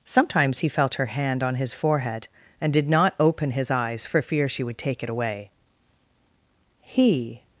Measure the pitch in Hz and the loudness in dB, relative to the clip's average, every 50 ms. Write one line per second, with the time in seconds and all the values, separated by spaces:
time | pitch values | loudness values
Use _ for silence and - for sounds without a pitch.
0 | _ - - 247 302 294 - 175 143 135 131 - - 147 - - 139 127 - - | _ 2 2 2 2 4 2 2 2 2 2 0 0 0 2 0 0 0 0 -4
1 | 135 113 104 139 143 135 131 131 131 127 127 123 135 123 - - - 156 151 143 | -4 -4 -2 -4 -2 -2 -2 -2 -2 -2 -2 -2 -2 -2 -2 -2 0 0 0 0
2 | 127 123 110 113 - - _ _ _ _ _ _ 156 156 139 151 147 147 160 160 | -2 -4 -6 -6 -10 -14 _ _ _ _ _ _ -2 2 2 2 2 4 4 4
3 | 180 190 - - 156 160 160 - 160 143 117 135 131 - 131 127 120 113 117 113 | 4 2 2 2 2 2 2 2 -4 -2 -2 -2 -2 0 0 -2 0 -2 -4 -4
4 | - - - 160 127 - 160 147 143 131 - - 131 120 117 - - 139 127 - | -4 0 0 0 0 0 -2 0 0 -2 -2 -4 -4 -6 -6 -4 -4 -4 -4 -4
5 | - 117 117 120 120 113 104 101 104 98 _ _ _ _ _ _ _ _ _ _ | -6 -6 -4 -2 -2 -4 -4 -8 -10 -16 _ _ _ _ _ _ _ _ _ _
6 | _ _ _ _ _ _ _ _ _ _ _ _ _ _ _ _ _ - - - | _ _ _ _ _ _ _ _ _ _ _ _ _ _ _ _ _ -4 2 4
7 | 254 240 170 131 117 117 117 - _ _ _ _ | 4 4 4 2 -2 -6 -10 -16 _ _ _ _